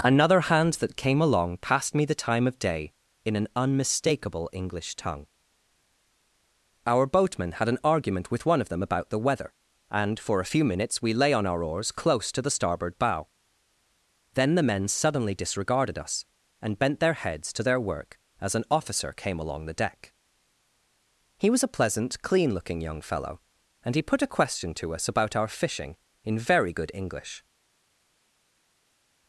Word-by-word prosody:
Another 150 Hz, +9 st, +7 dB
hand 165 Hz, -1 st, +4 dB
that -, -, -3 dB
came 135 Hz, +2 st, +3 dB
along 90 Hz, -, +3 dB
passed 135 Hz, -, +1 dB
me 150 Hz, 0 st, +3 dB
the 155 Hz, +1 st, 0 dB
time 115 Hz, 0 st, +1 dB
of 130 Hz, 0 st, -2 dB
day 80 Hz, -9 st, -3 dB, 0.3 s
in 110 Hz, -1 st, -1 dB
an 105 Hz, +1 st, 0 dB
unmistakable 130 Hz, -, +1 dB
English 90 Hz, -3 st, -7 dB
tongue. 70 Hz, +1 st, -7 dB, 1.6 s
Our 125 Hz, +3 st, +5 dB
boatman 135 Hz, -, +1 dB
had 110 Hz, +7 st, 0 dB
an 125 Hz, -, +1 dB
argument 130 Hz, -, +1 dB
with 120 Hz, +6 st, -3 dB
one 170 Hz, -, +5 dB
of -, -, -7 dB
them 85 Hz, +2 st, -4 dB
about 100 Hz, -, -2 dB
the 105 Hz, -, -1 dB
weather, 135 Hz, +3 st, -1 dB, 0.4 s
and 105 Hz, +2 st, 0 dB
for -, -, 0 dB
a 90 Hz, -, -4 dB
few 155 Hz, -, +4 dB
minutes 105 Hz, -5 st, 0 dB
we 115 Hz, -1 st, +2 dB
lay 140 Hz, +5 st, +5 dB
on 105 Hz, -2 st, +2 dB
our 85 Hz, -2 st, -1 dB
oars 80 Hz, 0 st, -3 dB
close -, -, +1 dB
to -, -, -2 dB
the 145 Hz, -, -2 dB
starboard 85 Hz, -6 st, -1 dB
bow. -, -, 0 dB, 1.1 s
Then 135 Hz, +5 st, +4 dB
the 175 Hz, -, +4 dB
men 100 Hz, -6 st, +1 dB
suddenly 125 Hz, -5 st, +1 dB
disregarded 100 Hz, +9 st, -1 dB
us -, -, -4 dB, 0.4 s
and 105 Hz, -2 st, -4 dB
bent 140 Hz, +2 st, +2 dB
their 165 Hz, 0 st, +4 dB
heads 80 Hz, -, -5 dB
to -, -, -3 dB
their 125 Hz, -1 st, +3 dB
work 105 Hz, -6 st, -6 dB, 0.2 s
as 100 Hz, +2 st, -2 dB
an 115 Hz, -, 0 dB
officer 155 Hz, +1 st, 0 dB
came 95 Hz, -4 st, -5 dB
along 80 Hz, -1 st, -7 dB
the 80 Hz, -, -9 dB
deck. -, -, -4 dB, 1.2 s
He 205 Hz, -, +4 dB
was 255 Hz, +2 st, +5 dB
a 270 Hz, -, -1 dB
pleasant, 110 Hz, +3 st, +1 dB
clean 175 Hz, -, +3 dB
looking 85 Hz, -1 st, -6 dB
young 80 Hz, -2 st, -7 dB
fellow, -, -, -6 dB, 0.5 s
and 120 Hz, -, -1 dB
he 155 Hz, -, +3 dB
put 275 Hz, -, +1 dB
a -, -, +2 dB
question 85 Hz, -, 0 dB
to 80 Hz, -2 st, -5 dB
us -, -, -2 dB
about 110 Hz, 0 st, +1 dB
our 110 Hz, 0 st, +1 dB
fishing 110 Hz, -, -4 dB, 0.3 s
in 110 Hz, 0 st, -2 dB
very 115 Hz, -, +3 dB
good 80 Hz, -1 st, -5 dB
English. 95 Hz, -2 st, -9 dB
110 Hz, 175 wpm, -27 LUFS, 90-145 Hz, 1.6 s, Another